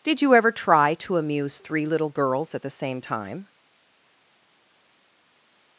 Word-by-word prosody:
Did 310 -3 +1
you 280 -3 +4
ever 230 -1 +7
try 160 -9 +3
to 175 +2 -3
amuse 145 -3 -3
three 155 -1 -4
little 155 0 -2
girls 140 +1 -3
at - - -8
the 135 - -9
same 135 -2 -6
time? 125 - -9
155 Hz, 135 wpm, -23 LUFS, 140-180 Hz, -, ever